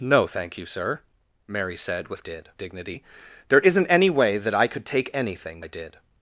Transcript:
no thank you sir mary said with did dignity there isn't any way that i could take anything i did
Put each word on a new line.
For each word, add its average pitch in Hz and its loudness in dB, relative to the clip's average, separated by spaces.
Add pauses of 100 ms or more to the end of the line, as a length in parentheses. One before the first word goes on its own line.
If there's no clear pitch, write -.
no 127 4
thank 87 -10
you 87 -12
sir 101 -6 (460)
mary 95 -6
said 87 -6
with - -14
did 82 -14
dignity 92 -12 (460)
there 139 8
isn't 185 4
any 175 6
way 117 2
that 101 -2
i 113 6
could 127 -8
take - -2
anything 87 -6
i 82 -16
did 82 -14 (240)